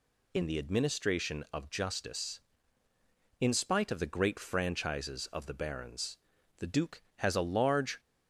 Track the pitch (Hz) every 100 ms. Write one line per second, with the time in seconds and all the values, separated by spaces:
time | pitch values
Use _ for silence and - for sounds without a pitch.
0 | _ _ _ 190 80 78 71 101 147 -
1 | 104 90 - 76 - 78 69 - 95 -
2 | - - - - _ _ _ _ _ _
3 | _ _ _ _ 123 120 - 190 214 90
4 | 82 87 98 104 - 92 90 85 87 73
5 | 76 64 - 80 76 69 76 65 62 120
6 | - - _ _ _ _ 87 139 170 -
7 | _ - 101 92 87 101 131 143 135 -
8 | _ _